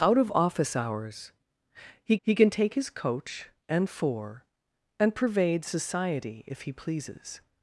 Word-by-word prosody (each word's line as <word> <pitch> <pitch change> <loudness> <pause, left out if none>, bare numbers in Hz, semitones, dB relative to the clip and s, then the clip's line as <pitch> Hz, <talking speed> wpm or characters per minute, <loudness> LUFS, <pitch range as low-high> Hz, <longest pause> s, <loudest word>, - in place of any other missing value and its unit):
Out 220 +5 +6
of 260 -5 +4
office 170 -6 +2
hours 110 -3 -5 0.7
he 220 - +4
he 215 -1 +2
can 215 0 +8
take 210 +1 0
his 275 0 -2
coach 125 +1 -5 0.2
and 170 +5 +1
four 120 - -5 0.5
and 210 0 +4
pervade 185 -9 +1
society 155 -10 -3
if 135 -1 -10
he 140 - -7
pleases. 155 +1 -8
170 Hz, 140 wpm, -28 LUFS, 130-210 Hz, 0.7 s, can